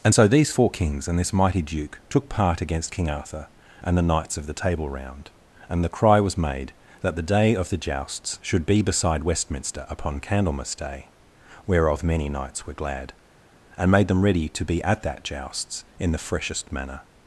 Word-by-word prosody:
And 110 - +7
so 110 -3 +9
these 150 +2 +6
four 125 -7 +5
kings 75 -3 -3
and 85 0 0
this 90 - 0
mighty 95 -2 +3
duke 75 -1 -7
took - - +1
part 85 0 +1
against 80 -1 -3
King 85 -4 -2
Arthur 75 -2 -8 0.3
and 90 0 +1
the 90 - +4
knights 80 -1 +1
of 80 -2 -8
the 75 - -7
Table 80 -2 -2
Round. 65 +1 -12 0.4
And 85 0 -1
the 85 - 0
cry 105 0 +6
was 95 -3 0
made 65 -5 -3 0.3
that - - -2
the 85 - -3
day 105 +6 +4
of 90 -5 -2
the - - -1
jousts 70 0 -5
should 80 - -1
be 100 +4 +5
beside 85 -6 +1
Westminster 85 -1 -2
upon 70 - -6
Candlemas 90 -9 -1
Day, - - -10 0.5
whereof 80 -2 +3
many 80 -3 0
knights 70 -2 -6
were - - -11
glad, 70 -3 -7 0.6
and 90 +1 +3
made 100 -1 +7
them 95 0 +3
ready 90 -6 +3
to - - -5
be - - -1
at - - +1
that - - -6
jousts - - -6 0.2
in 85 - 0
the 80 - -1
freshest - - -4
manner. 65 0 -8
85 Hz, 200 wpm, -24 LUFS, 75-95 Hz, 0.6 s, so